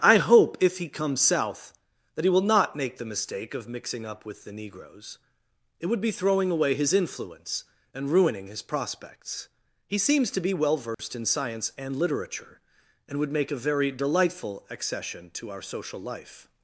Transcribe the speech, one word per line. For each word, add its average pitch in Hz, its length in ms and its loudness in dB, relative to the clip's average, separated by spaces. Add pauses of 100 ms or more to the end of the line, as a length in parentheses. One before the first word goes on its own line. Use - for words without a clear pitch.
I 214 140 8
hope 180 420 6
if 185 200 4
he 175 100 -4
comes 143 320 -2
South 117 520 0 (420)
that 160 100 -2
he 190 40 6
will 185 120 6
not 202 340 4
make 135 220 -4
the 120 80 -6
mistake 107 480 -6
of 120 140 -6
mixing 120 360 -8
up 107 220 -10
with 107 200 -10
the 107 60 -10
negroes. 98 680 -14 (600)
It 170 60 -8
would 196 160 0
be 226 80 0
throwing 190 400 2
away 151 240 2
his 139 180 2
influence 123 760 -2 (280)
and 139 160 -6
ruining 139 380 4
his 104 160 -12
prospects. - 840 -8 (400)
He 202 120 -2
seems 277 320 2
to 185 100 -2
be 190 140 0
well 151 200 2
versed 117 400 -8
in 117 120 -4
science 117 500 -4
and 135 180 -6
literature 139 680 -4 (460)
and 143 120 -6
would 147 120 -2
make 147 200 0
a 143 60 -2
very 139 360 0
delightful 139 760 0
accession 90 640 -8
to 113 160 -10
our 98 100 -8
social 101 400 -10
life." - 480 -12 (160)